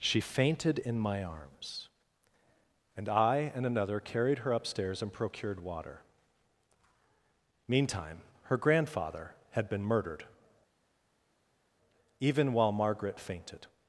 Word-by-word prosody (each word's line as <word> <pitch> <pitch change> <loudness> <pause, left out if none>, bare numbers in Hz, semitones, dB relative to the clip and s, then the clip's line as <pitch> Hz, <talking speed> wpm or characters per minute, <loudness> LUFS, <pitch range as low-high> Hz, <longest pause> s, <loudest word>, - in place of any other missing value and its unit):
She 110 - +5
fainted 155 +7 +2
in 120 -2 -2
my 100 -3 -1
arms, 80 -6 -10 1.1
and 105 - -8
I 115 +8 +4
and 125 -1 -1
another 105 -3 0
carried 120 +6 +1
her 130 - -1
upstairs 115 -4 -2
and 100 -3 -5
procured 105 -3 -5
water. 85 -3 -9 1.7
Meantime 115 - 0 0.2
her 130 - +2
grandfather 155 - +2 0.2
had 110 -3 -1
been 100 -2 -3
murdered, 110 -1 0 1.9
even 145 0 +4
while 115 -3 +5
Margaret 105 -1 0
fainted. 90 -3 -11
110 Hz, 110 wpm, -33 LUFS, 100-130 Hz, 1.9 s, She